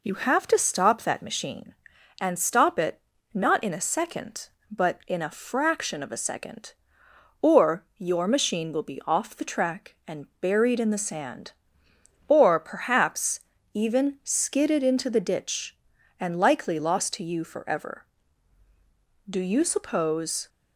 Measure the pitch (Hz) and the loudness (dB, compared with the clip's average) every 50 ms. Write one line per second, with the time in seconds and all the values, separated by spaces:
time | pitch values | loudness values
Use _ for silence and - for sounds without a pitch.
0 | _ 208 190 - - 254 294 381 - - 453 415 - - - - 180 208 233 233 | _ -6 -6 -4 0 2 2 0 2 2 2 2 2 0 0 4 4 4 4 4
1 | - 175 139 - - 135 - - - 147 - - - - - _ _ - _ _ | 0 -4 -4 -4 -4 -8 -8 -6 -6 -8 -10 -12 -16 -20 -20 _ _ -20 _ _
2 | _ _ _ - 196 185 180 175 - - - 240 277 349 349 - 160 - - _ | _ _ _ -6 -6 -4 -4 -2 -4 2 4 4 4 4 4 0 -2 -2 -4 _
3 | _ _ _ _ _ _ - 220 233 294 381 - - 202 - 190 - - - 311 | _ _ _ _ _ _ -4 0 2 2 2 2 0 -4 -4 -4 -4 -4 -2 -2
4 | 349 339 - - - - - - - - _ _ _ _ 214 - 185 175 - - | -4 -4 -6 -12 -12 -10 -14 -16 -16 -16 _ _ _ _ -4 0 0 0 0 -4
5 | - - 190 170 160 147 - - - - - 254 294 320 320 - - - - 151 | -6 -6 -4 -4 -4 -8 -8 -14 -12 -6 -4 0 0 0 0 -2 -6 -8 -8 -8
6 | 139 - 113 - - - - - - - - 220 - - _ _ _ _ _ _ | -8 -10 -8 -6 -6 -6 -6 -8 -10 -14 -16 -18 -18 -20 _ _ _ _ _ _
7 | _ _ - - _ _ _ _ - 302 330 254 170 156 160 190 _ _ _ _ | _ _ -20 -20 _ _ _ _ 4 8 8 8 8 6 2 -4 _ _ _ _
8 | 190 175 180 170 175 196 254 285 - - 202 170 160 160 151 156 147 - 139 - | -4 -2 0 0 2 0 2 0 0 -2 -2 -4 -4 -4 -4 -6 -6 -6 -12 -10
9 | - - 160 180 220 - - - 294 - - - 190 170 160 - _ - _ _ | -2 0 0 0 -2 -4 -12 -12 -10 -6 -2 -2 -2 -2 -4 -8 _ -20 _ _
10 | _ - 160 151 139 _ _ _ - 180 196 214 233 247 247 233 226 220 208 202 | _ -14 -12 -12 -14 _ _ _ -2 0 2 2 2 2 2 2 0 0 0 -2
11 | - - - 156 143 127 - - - - _ _ _ _ _ _ _ _ _ _ | -4 -6 -6 -8 -8 -10 -12 -12 -16 -18 _ _ _ _ _ _ _ _ _ _
12 | _ _ _ _ _ _ 196 311 254 185 165 160 - - - - - - 240 247 | _ _ _ _ _ _ 6 8 8 8 6 4 0 -6 -12 -10 -2 0 2 2
13 | 170 156 - - - - - - _ _ _ _ _ _ _ 208 220 226 220 262 | 2 2 0 -4 -4 -4 -6 -6 _ _ _ _ _ _ _ -2 -2 2 2 2
14 | 277 285 277 _ _ - - - - - - 277 294 302 302 302 262 262 262 254 | 0 0 -2 _ _ -4 -2 -2 -2 0 0 0 2 2 2 2 2 2 2 2
15 | - 262 220 226 180 196 185 143 - - - - - - _ _ _ _ _ _ | -2 0 0 0 0 0 -4 -4 -4 -6 -8 -8 -8 -12 _ _ _ _ _ _
16 | _ _ _ _ 185 175 170 175 190 240 302 302 - - 165 156 151 165 175 196 | _ _ _ _ -6 -6 0 4 4 4 4 4 0 -4 -4 -2 0 0 0 0
17 | - - - - 180 165 175 165 160 - - - - - 156 151 - - - - | -2 -4 -6 -8 -6 -6 -6 -6 -6 -8 -12 -14 -6 -6 -6 -6 -6 -10 -14 -16
18 | _ _ _ _ _ _ _ _ _ _ _ _ _ _ _ _ _ _ _ _ | _ _ _ _ _ _ _ _ _ _ _ _ _ _ _ _ _ _ _ _
19 | _ _ _ _ _ 202 190 190 185 180 202 269 339 - - 427 - - - 185 | _ _ _ _ _ -6 -4 -4 -2 0 2 2 2 2 0 -4 -4 -2 -2 0
20 | 160 156 156 160 165 160 - - - _ _ _ _ _ _ | 0 0 -2 -2 -4 -6 -6 -8 -8 _ _ _ _ _ _